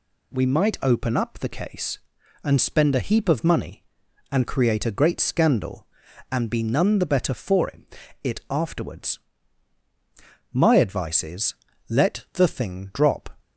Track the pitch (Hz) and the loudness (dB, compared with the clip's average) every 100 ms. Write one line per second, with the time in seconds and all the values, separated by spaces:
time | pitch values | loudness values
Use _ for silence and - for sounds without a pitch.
0 | _ _ _ 127 131 143 208 - 131 120 | _ _ _ 0 2 2 0 0 0 2
1 | 117 131 233 - 123 - - - - - | 2 -2 -4 -6 -8 -6 -10 -6 -8 -8
2 | _ _ _ _ 143 139 - - 151 131 | _ _ _ _ 0 2 2 2 2 0
3 | - 220 220 139 165 160 80 101 _ _ | 2 0 2 2 2 2 0 -14 _ _
4 | _ _ _ 135 120 - 120 110 117 101 | _ _ _ -2 -2 0 0 2 -2 2
5 | 156 170 - - 160 120 76 - _ _ | 0 2 0 2 2 2 -2 -12 _ _
6 | _ - - 127 113 117 113 131 190 214 | _ -20 -6 -4 -2 -2 0 0 2 2
7 | 170 135 - 127 - 190 113 - _ - | 2 0 -2 -6 0 0 0 -6 _ -20
8 | - - - 113 _ 147 165 - 90 78 | -20 -8 -6 -6 _ -4 -4 -6 -10 -4
9 | - - _ _ _ _ _ _ _ _ | -4 -4 _ _ _ _ _ _ _ _
10 | _ - - _ _ 123 180 240 104 101 | _ -20 -20 _ _ 2 4 4 2 -2
11 | 80 - 80 90 - - _ _ _ 117 | -2 -2 -2 -4 -4 -4 _ _ _ 0
12 | 185 - - - 180 - 107 92 98 - | 2 -2 -12 0 0 0 -6 -6 -10 0
13 | 147 - - - _ | 0 0 -8 -16 _